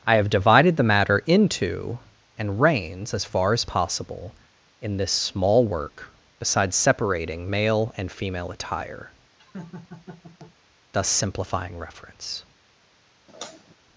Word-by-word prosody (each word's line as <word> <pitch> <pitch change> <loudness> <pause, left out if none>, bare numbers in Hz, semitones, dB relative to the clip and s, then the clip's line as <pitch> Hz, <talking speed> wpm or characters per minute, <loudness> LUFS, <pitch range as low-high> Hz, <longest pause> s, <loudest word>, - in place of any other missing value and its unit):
I 115 - +5
have 105 -1 +2
divided 110 - +6
the - - +3
matter 100 -2 +4
into 170 - +1 0.4
and 105 -1 -6
reigns, 115 - +1
as 105 -4 -2
far 95 +3 0
as 115 - 0
possible, - - -5 0.5
in 100 -2 -6
this 100 -1 -3
small 105 +5 +2
work, 105 - -8 0.3
besides - - 0
separating 85 +3 0
male 110 +3 0
and 95 -2 -7
female 90 -2 -8
attire, - - -9 1.8
thus - - -2
simplifying 90 -1 -2
reference. 80 -3 -12
100 Hz, 105 wpm, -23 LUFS, 95-115 Hz, 1.8 s, divided